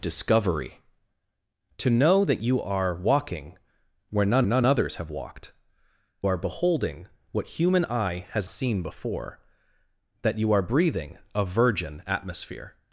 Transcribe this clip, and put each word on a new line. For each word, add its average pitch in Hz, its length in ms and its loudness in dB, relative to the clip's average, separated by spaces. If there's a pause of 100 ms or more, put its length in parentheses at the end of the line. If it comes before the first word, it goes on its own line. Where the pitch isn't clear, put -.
Discovery! 90 760 0 (960)
To 127 140 2
know 165 340 4
that 151 160 0
you 120 180 0
are 95 360 -2
walking 90 640 -2 (500)
where 101 160 2
none 117 220 4
none 120 220 2
others 123 300 2
have 80 120 -8
walked; - 460 -12 (720)
are 95 120 2
beholding 92 680 -2 (240)
what - 280 -4
human 180 260 4
eye 95 460 -2
has 95 180 -2
seen 117 320 -2
before; 82 580 -8 (800)
that 107 160 0
you 110 140 2
are 101 100 4
breathing 98 560 0 (160)
a 101 120 0
virgin 90 600 0
atmosphere. 90 680 -6 (160)